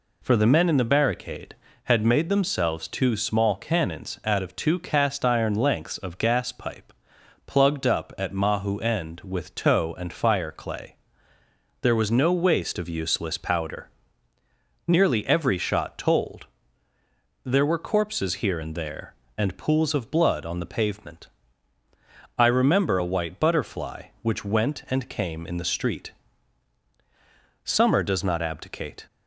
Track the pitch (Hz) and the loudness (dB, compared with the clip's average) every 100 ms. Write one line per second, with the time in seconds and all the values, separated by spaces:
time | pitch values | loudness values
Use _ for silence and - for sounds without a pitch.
0 | _ _ - 117 110 151 175 143 117 143 | _ _ 0 4 6 6 4 2 4 2
1 | 135 87 - 78 87 - _ _ - 117 | 2 -2 -8 -10 -10 -20 _ _ 0 2
2 | 110 127 170 202 190 - 85 82 - - | 4 2 2 0 0 0 0 0 -8 0
3 | 127 107 - 110 113 98 - 175 120 80 | 0 0 -2 2 2 0 -2 0 0 -4
4 | - - 107 101 92 - 151 175 - 147 | -10 -8 -2 -2 -2 -2 -2 -2 0 0
5 | 143 - 127 120 110 104 139 92 78 - | 0 0 0 2 2 2 0 0 -6 -10
6 | 92 87 113 120 123 - - - _ _ | -10 -2 0 0 -4 -10 -10 -10 _ _
7 | _ _ - _ - 139 139 147 127 90 | _ _ -20 _ -2 4 4 4 0 0
8 | - - 95 98 101 101 101 101 113 107 | -2 -6 -4 0 0 0 -2 -2 -2 -2
9 | 80 85 95 92 - - 151 113 82 82 | -4 -10 -6 -6 -6 -2 2 2 0 -4
10 | 90 - 117 101 80 - - 78 - _ | -8 -2 0 0 -4 -8 -10 -10 -12 _
11 | _ _ _ _ _ _ _ _ 123 113 | _ _ _ _ _ _ _ _ 2 2
12 | 104 120 156 180 180 131 80 - 85 82 | 4 4 4 2 2 2 0 -6 -4 -4
13 | 80 - 82 78 - 87 80 - - _ | -2 -2 -4 -6 -2 0 -2 -8 -14 _
14 | _ _ _ _ _ _ _ _ - 170 | _ _ _ _ _ _ _ _ 0 4
15 | 190 113 - 160 147 92 - 92 78 - | 4 2 2 2 2 0 0 0 0 -2
16 | - 160 - - - _ _ _ _ _ | 0 2 0 -12 -20 _ _ _ _ _
17 | _ _ _ _ 131 135 143 165 - 208 | _ _ _ _ 0 2 2 0 0 0
18 | 208 - 95 - 104 85 80 80 78 76 | 0 -2 -4 -2 -2 -2 -4 -4 -6 -8
19 | - _ _ - 101 - - 156 156 143 | -12 _ _ -2 -2 -2 0 2 2 -2
20 | 113 160 147 76 82 87 87 - 107 101 | -2 2 2 2 -4 -4 -4 -2 -2 -2
21 | - 80 - _ _ _ _ _ _ _ | -14 -18 -20 _ _ _ _ _ _ _
22 | _ - - - 120 123 131 185 156 92 | _ -20 -12 2 4 4 4 2 2 0
23 | 90 90 85 92 160 165 - - 69 - | 0 -2 -4 0 0 0 -2 -6 -8 -8
24 | - _ 113 107 104 107 120 151 - 135 | -16 _ -2 -2 0 2 2 -4 -4 -4
25 | 120 - 90 80 82 87 87 - 123 80 | -4 -4 -4 -4 -6 -4 -4 -2 -4 -4
26 | - _ _ _ _ _ _ _ _ _ | -10 _ _ _ _ _ _ _ _ _
27 | _ _ _ _ _ _ - - 233 120 | _ _ _ _ _ _ -6 2 4 4
28 | 87 92 95 85 82 78 - - 76 - | 2 0 0 -2 -2 -6 -12 -10 -10 -12
29 | - _ | -20 _